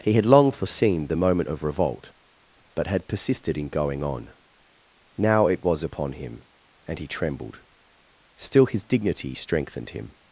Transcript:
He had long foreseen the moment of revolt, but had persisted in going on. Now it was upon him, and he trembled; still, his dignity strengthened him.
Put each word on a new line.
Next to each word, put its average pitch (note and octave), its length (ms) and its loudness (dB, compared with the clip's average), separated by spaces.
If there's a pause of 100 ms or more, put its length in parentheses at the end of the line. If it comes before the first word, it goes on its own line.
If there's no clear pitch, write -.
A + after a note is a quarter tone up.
He G#2+ 100 2
had A2 120 4
long C#3 260 8
foreseen F#2 560 0
the D#2 80 0
moment F2 340 2
of D2 140 -6
revolt, D2 500 -4 (640)
but E2 120 -2
had F#2 220 -2
persisted - 500 -2
in D2 100 -6
going C#2+ 340 -2
on. C2 280 -6 (880)
Now G#2+ 280 4
it F2+ 160 0
was E2 200 0
upon D2 300 -6
him, A#1+ 320 -12 (440)
and D#2 100 -6
he D#2 80 -10
trembled; C#2 540 -6 (760)
still, - 300 4
his - 160 -4
dignity F#2 540 -2
strengthened C#2 560 -4
him. A1 220 -12 (200)